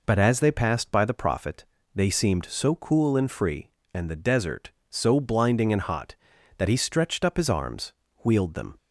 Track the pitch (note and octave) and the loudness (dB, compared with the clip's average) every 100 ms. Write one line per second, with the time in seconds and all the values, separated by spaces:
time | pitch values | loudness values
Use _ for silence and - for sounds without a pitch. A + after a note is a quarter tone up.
0 | - G2+ G#2 B2 D3+ D3 A#2 A#2 - G#2 | 2 4 4 4 0 2 0 0 0 0
1 | G#2+ A#2+ - B1 D2 - _ _ _ - | 0 0 -2 -2 -6 -12 _ _ _ -2
2 | G2 - G#2+ F2+ - - C3+ E3 - D#3 | 0 2 0 0 -2 -2 -2 -2 0 2
3 | D3+ C3+ C3 - F#2+ C#2+ - _ _ F#2 | 2 2 0 -2 -4 -4 -12 _ _ -8
4 | E2+ D#2 A#2+ B2+ F2 B1 - _ _ - | -6 -4 0 0 -2 -8 -14 _ _ -2
5 | A#2 C#3 B2+ A2+ A#2 A#2+ A2 G#2 F2 D#2 | 2 2 2 2 2 2 2 0 -2 -8
6 | - - _ _ _ - F#2+ B2 - E3 | -10 -20 _ _ _ -4 0 0 0 -2
7 | E3 - F3+ - D3+ E2 C2 G#1+ - _ | -2 -2 -2 -2 -2 -2 -4 -10 -14 _
8 | _ _ A#2 G#2+ F2+ D#2+ G1+ - _ | _ _ 2 2 2 -6 -12 -16 _